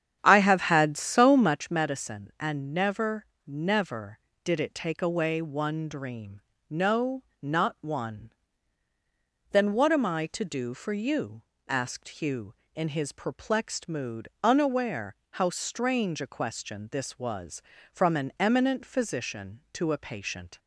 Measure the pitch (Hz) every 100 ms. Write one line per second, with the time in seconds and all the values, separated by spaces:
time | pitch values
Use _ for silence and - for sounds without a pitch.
0 | _ _ - 202 196 185 - 160 151 147
1 | - - 247 277 190 147 - 165 151 135
2 | - 107 101 _ 156 147 139 160 202 196
3 | 220 220 _ _ - 143 175 214 190 117
4 | 101 107 _ _ - 160 143 - 165 160
5 | 175 170 160 160 165 139 151 160 156 147
6 | 131 117 104 98 _ _ _ 151 190 226
7 | 254 262 _ _ 143 160 185 - 156 143
8 | 113 107 113 _ _ _ _ _ _ _
9 | _ _ _ _ _ 202 202 208 302 320
10 | 208 160 160 - 180 139 120 127 - 208
11 | 233 302 107 113 _ _ - 131 123 -
12 | - - 151 131 101 _ _ - 160 156
13 | 143 - 165 - - 220 - - - 156
14 | 123 113 - _ 220 277 285 254 247 139
15 | 101 - _ - 180 - - - 247 254
16 | 202 156 135 - 123 - - 104 107 143
17 | 123 - 123 101 85 - _ - - -
18 | 180 160 135 - 202 247 262 262 - -
19 | 220 131 - 110 95 113 _ - 160 147
20 | - 107 - 92 87 -